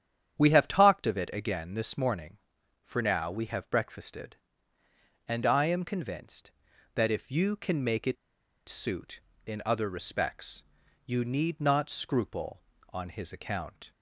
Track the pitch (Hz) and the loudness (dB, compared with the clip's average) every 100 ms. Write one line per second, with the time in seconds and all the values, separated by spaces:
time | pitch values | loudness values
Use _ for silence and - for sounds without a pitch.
0 | _ _ _ - 151 151 - - 202 185 | _ _ _ 4 8 8 6 8 8 8
1 | 117 95 90 104 104 87 82 104 110 - | -2 -2 -4 -4 -4 -4 -4 -4 -4 0
2 | 127 98 80 - _ _ _ _ _ 120 | 0 -2 -8 -18 _ _ _ _ _ 0
3 | 110 90 82 101 110 104 - 117 - - | 2 0 0 -4 -4 -4 0 0 0 -10
4 | - 82 - - _ _ _ _ _ _ | -12 -12 -14 -16 _ _ _ _ _ _
5 | _ _ - 117 120 135 156 180 180 190 | _ _ -6 0 2 4 2 -2 -2 -6
6 | 135 80 - - - _ _ _ _ - | -6 -8 -10 -14 -14 _ _ _ _ 0
7 | 110 107 - 143 196 208 - 160 123 113 | 0 0 -2 -2 0 -2 -2 0 0 0
8 | 131 - _ _ _ _ - - - 90 | -2 -4 _ _ _ _ -12 -6 -4 -4
9 | - - _ _ - 107 107 113 104 90 | -8 -20 _ _ -10 -6 -2 -2 -2 -4
10 | - - 85 - - - _ _ _ _ | -4 -2 -4 -2 -4 -4 _ _ _ _
11 | - 123 120 135 165 160 147 143 147 - | -4 -2 -2 -2 -2 0 2 2 0 -6
12 | - 131 104 90 76 - _ _ _ 92 | 0 0 0 -6 -8 -10 _ _ _ -8
13 | 90 - 90 92 - 98 76 _ - _ | -8 -8 -8 -10 -6 -6 -6 _ -20 _